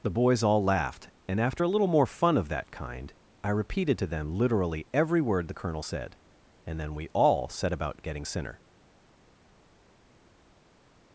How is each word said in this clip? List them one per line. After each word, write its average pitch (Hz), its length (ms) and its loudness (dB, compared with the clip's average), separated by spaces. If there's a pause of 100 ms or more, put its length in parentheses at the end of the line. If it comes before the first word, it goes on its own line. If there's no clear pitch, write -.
The 110 60 0
boys 120 320 4
all 107 220 4
laughed, 95 480 0 (160)
and 95 120 0
after 127 240 0
a 175 60 2
little 196 220 2
more 151 180 6
fun 170 300 2
of 85 100 0
that 73 240 -6
kind, 64 420 -10 (300)
I 104 60 0
repeated 107 500 0
to 98 80 -2
them 78 240 -4
literally 92 600 0
every 160 280 2
word 92 280 0
the 95 40 -8
Colonel 80 300 -4
said, - 360 -8 (500)
and 80 120 -6
then 76 140 -6
we 76 220 -8
all 98 340 2
set - 240 -2
about 76 300 -6
getting 73 240 -8
sinner. 65 360 -8 (2500)